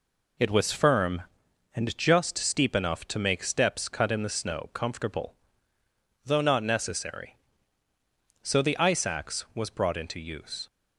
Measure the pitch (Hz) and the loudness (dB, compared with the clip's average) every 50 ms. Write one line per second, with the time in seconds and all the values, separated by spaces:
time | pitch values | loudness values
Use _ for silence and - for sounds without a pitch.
0 | _ _ _ _ _ _ _ _ 120 104 101 107 - - - - - 147 135 110 | _ _ _ _ _ _ _ _ 0 4 4 4 4 2 2 4 4 6 6 4
1 | 92 87 90 87 92 _ _ _ _ _ _ _ _ _ _ 120 117 113 - - | 2 0 -2 -4 -6 _ _ _ _ _ _ _ _ _ _ -2 -2 -2 -4 0
2 | - 156 165 175 165 - - - - - - - 139 120 - 101 92 85 82 - | 4 6 6 6 4 0 -6 -4 -4 -2 2 2 0 2 2 0 0 0 -2 -4
3 | - - - 110 101 98 92 - - - - - 127 101 - - - - - - | -6 -6 -4 0 0 0 0 0 -4 -4 0 2 2 2 2 -4 -8 -8 0 0
4 | 117 104 110 107 107 104 - - - 101 82 76 - - _ - 117 120 120 - | 0 0 0 -2 -2 -4 -4 -4 -4 -4 -4 -4 -8 -10 _ -4 -4 -4 -2 -4
5 | - 104 - - - - _ _ _ _ _ _ _ _ _ _ _ _ _ _ | -6 -4 -4 -6 -8 -8 _ _ _ _ _ _ _ _ _ _ _ _ _ _
6 | _ _ _ _ _ 127 147 151 147 147 135 120 107 110 113 110 - - - - | _ _ _ _ _ 0 0 2 4 4 2 2 2 0 0 0 0 -4 -6 -6
7 | - - - - - - _ _ _ _ _ _ _ _ _ _ _ _ _ _ | -8 -8 -10 -12 -14 -16 _ _ _ _ _ _ _ _ _ _ _ _ _ _
8 | _ _ _ _ _ _ _ _ _ - - 139 139 151 143 - 165 185 180 - | _ _ _ _ _ _ _ _ _ 0 0 2 2 2 0 2 2 2 2 2
9 | - 95 82 73 - - - - - _ _ 117 110 - _ - 101 87 85 85 | -2 -2 -4 -4 -6 -8 -10 -10 -10 _ _ -6 -6 -6 _ 0 0 0 0 -2
10 | 80 - - 85 80 85 80 73 - - - - - _ _ _ _ _ _ | -6 -8 -10 -10 -10 -10 -10 -12 -10 -12 -12 -12 -12 _ _ _ _ _ _